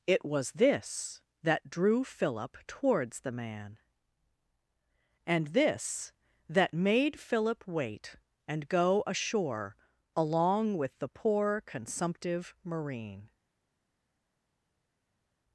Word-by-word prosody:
It 185 - +4
was 145 -5 -2
this 260 +5 +2 0.2
that - - +2
drew 210 +8 +3
Philip - - -4
towards 250 - 0
the 135 - -5
man; 110 -3 -9 1.5
and 170 -2 +2
this 275 - +1 0.4
that 185 -5 +4
made 235 - +3
Philip 230 -4 -1
wait 145 - -5 0.3
and 150 0 -5
go 185 +4 +4
ashore 140 - -1 0.4
along 180 +6 +3
with 135 -4 -4
the 145 - -4
poor 210 - +1
consumptive 175 - -5
marine. 120 - -7
170 Hz, 95 wpm, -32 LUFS, 135-210 Hz, 1.5 s, It